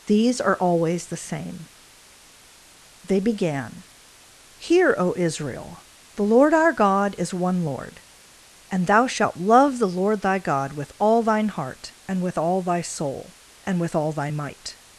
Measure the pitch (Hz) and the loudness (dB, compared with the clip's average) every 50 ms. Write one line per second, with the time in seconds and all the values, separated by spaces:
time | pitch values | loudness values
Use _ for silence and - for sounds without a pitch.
0 | - - 208 214 226 247 247 - - 196 190 - 185 175 175 165 165 160 175 175 | 2 2 2 4 4 2 0 0 0 0 0 2 2 0 2 2 0 0 -2 -4
1 | - - 170 - - - 170 160 175 175 180 165 160 - - - - - - - | -6 -10 -12 -12 -10 -10 -10 -10 -10 -12 -12 -14 -18 -20 -20 -20 -20 -20 -20 -20
2 | - - - - - - - - - - - - - - - - - - - - | -20 -20 -20 -20 -20 -20 -20 -20 -20 -20 -20 -20 -20 -20 -20 -20 -20 -20 -20 -20
3 | - 175 196 202 190 233 226 202 190 165 147 139 120 - - - - - - - | -4 -2 -2 0 0 0 -2 0 -2 -2 -2 -4 -8 -10 -14 -18 -20 -20 -20 -20
4 | - - - - - - - - - - - - - - 339 359 370 294 - - | -20 -20 -20 -20 -20 -20 -20 -20 -20 -20 -20 -20 -2 2 2 4 4 4 2 2
5 | 180 180 - 180 175 165 - - 156 131 101 - - - 170 - - - - - | 0 -2 0 0 -2 -2 -2 -4 -8 -8 -8 -10 -12 -14 -18 -20 -20 -20 -20 -20
6 | - - - - 202 208 226 247 285 311 330 311 320 330 262 226 214 196 190 196 | -20 -14 -4 -2 0 4 6 6 6 6 6 4 4 2 4 4 2 4 4 2
7 | 202 202 196 - 175 - 196 175 180 180 185 180 170 147 131 - - - - - | 0 -2 -2 -4 -6 -4 -2 -2 -2 0 0 0 -2 -2 -4 -6 -10 -14 -16 -20
8 | - - - - - - - - - - - - - - 196 185 180 165 202 220 | -20 -20 -20 -20 -20 -20 -20 -20 -20 -20 -20 -20 -12 -4 -2 -2 2 4 4 4
9 | 254 254 - - 214 127 - 143 175 202 226 254 277 294 254 240 226 185 175 180 | 4 2 0 -2 -2 -2 -2 -2 2 6 6 6 6 4 2 0 -2 -2 0 -2
10 | 190 208 214 196 - 190 190 190 180 175 147 139 135 139 143 165 185 - - - | 0 0 -2 0 -2 -2 -2 -2 -2 -2 -2 -2 -2 -4 -8 -10 -10 -12 -4 0
11 | 208 214 226 233 220 226 214 214 214 214 - - 139 127 - - - - - - | 2 4 4 4 2 2 0 0 0 -2 -4 -6 -8 -8 -10 -14 -18 -20 -20 -16
12 | - - 190 185 180 180 - 170 156 170 185 190 180 185 175 175 165 - - - | -8 -6 -4 -2 -2 -2 -2 -2 0 0 0 0 0 -2 -2 -2 -2 -6 -8 -6
13 | 165 139 123 - - - - - - - - - - 196 185 175 170 165 - 160 | -6 -6 -6 -8 -12 -16 -20 -20 -20 -20 -20 -12 -6 -4 -2 -2 -2 -2 -2 -2
14 | 151 156 151 151 143 147 147 151 147 135 - - - - - - - - - | -2 -2 -4 -4 -6 -4 -6 -6 -8 -10 -12 -14 -18 -18 -18 -18 -20 -20 -20